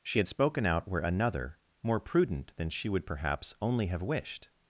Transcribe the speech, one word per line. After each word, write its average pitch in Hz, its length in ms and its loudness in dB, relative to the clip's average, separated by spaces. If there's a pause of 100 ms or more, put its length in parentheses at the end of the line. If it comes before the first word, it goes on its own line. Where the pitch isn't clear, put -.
She - 160 2
had 101 120 4
spoken 139 400 2
out 85 220 4
where 92 120 0
another 85 580 0 (240)
more 113 180 2
prudent 104 560 0
than 82 140 -2
she - 180 -6
would 95 180 0
perhaps 76 560 -4
only 117 240 0
have 87 160 -2
wished. - 460 -6 (220)